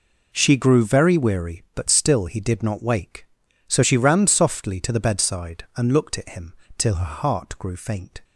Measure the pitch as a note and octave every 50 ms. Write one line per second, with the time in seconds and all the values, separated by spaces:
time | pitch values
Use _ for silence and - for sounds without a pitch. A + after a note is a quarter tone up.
0 | _ _ _ _ _ _ _ - - - C#3+ B2 - C3 C3 B2 A2+ G#2 - C3+
1 | D#3 F3+ F3+ D#3+ B2+ A2 G2 F2+ E2+ E2+ E2 F2+ - _ _ - - - - -
2 | - - D3 A#2 A#2 G#2 - A2+ G2 - A#2 G2+ A2+ G#2+ G#2 G2 A2+ A#2 A#2+ G2+
3 | E2 _ _ - - _ _ _ _ _ _ _ _ _ - - B2+ - C3+ A#2+
4 | A#2+ C#3 D#3+ G3 G#3 - - - F3 D3 - - - G#2+ F#2+ F2+ - - A#2 A2+
5 | - A#2 G#2+ F#2+ - - - F2+ F2 E2 E2+ - - _ _ - A#2+ A#2+ C3 D3+
6 | D3 - - - - - - G2 E2+ E2 - - _ _ - - - A#2 G2+ E2+
7 | F2 D#2 D#2+ - - D3 A#2+ E2+ - _ - _ - F#2+ F2+ - - - F#2 F2+
8 | F#2 - _ - - _ _